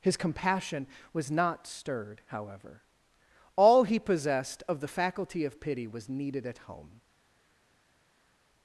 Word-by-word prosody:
His 185 -1 +3
compassion 180 -4 -1 0.3
was 160 -4 -3
not 170 +1 +1
stirred, 110 -7 -8
however; 105 -2 -12 0.7
all 225 +7 +10
he 225 0 +1
possessed 145 -10 -1
of 175 -4 -2
the 150 - -6
faculty 180 +1 -2
of 145 +1 -7
pity 130 -6 -5
was 115 +1 -12
needed 140 -1 -5
at 120 - -9
home. - - -19
150 Hz, 125 wpm, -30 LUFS, 130-180 Hz, 0.7 s, all